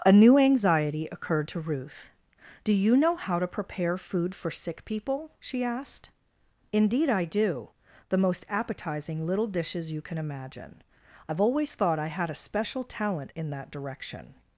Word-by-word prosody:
A 190 - +9
new 225 +7 +11
anxiety 165 - +4
occurred 155 -3 -2
to 175 - -5
Ruth." 150 -3 -6 0.5
Do 215 - +3
you 205 +4 +5
know 325 +6 +5
how 185 - -2
to 180 - 0
prepare 180 -2 -3
food 180 -1 -3
for 170 -3 -5
sick 170 +1 -6
people?" 270 +8 -4
she 250 -1 -4
asked." 245 +3 -5 0.6
Indeed 215 +8 +3
I 190 -8 +2
do! 170 - -1 0.4
The 190 - +2
most 185 -1 +1
appetizing 160 -7 -4
little 195 +6 0
dishes 170 -4 -4
you 155 -1 -5
can 165 +2 -8
imagine. 140 -4 -9 0.5
I've 155 +4 -2
always 285 +7 +2
thought 160 -2 +2
I 150 - -2
had 170 +2 -3
a 155 - -6
special 220 - -3
talent 205 - -4
in 160 -2 -5
that 140 -2 -8
direction. 135 - -9
180 Hz, 165 wpm, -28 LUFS, 155-220 Hz, 0.6 s, new